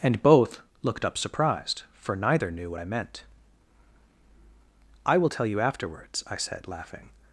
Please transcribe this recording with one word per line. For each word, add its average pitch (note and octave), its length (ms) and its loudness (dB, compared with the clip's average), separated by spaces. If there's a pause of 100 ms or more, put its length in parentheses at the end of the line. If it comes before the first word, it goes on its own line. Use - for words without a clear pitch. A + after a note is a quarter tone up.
And A#2+ 200 0
both, C#3 380 8 (200)
looked - 240 -4
up F#2 120 -4
surprised, - 680 -4 (100)
for - 220 -6
neither A2 340 0
knew E2+ 220 -8
what E2+ 100 -8
I E2+ 60 -8
meant. G#2+ 400 -8 (1800)
"I D3+ 120 6
will F3 120 4
tell - 160 -2
you G#2 140 0
afterwards," - 640 -4
I G2+ 120 -8
said, - 320 -8
laughing. E2 400 -14 (240)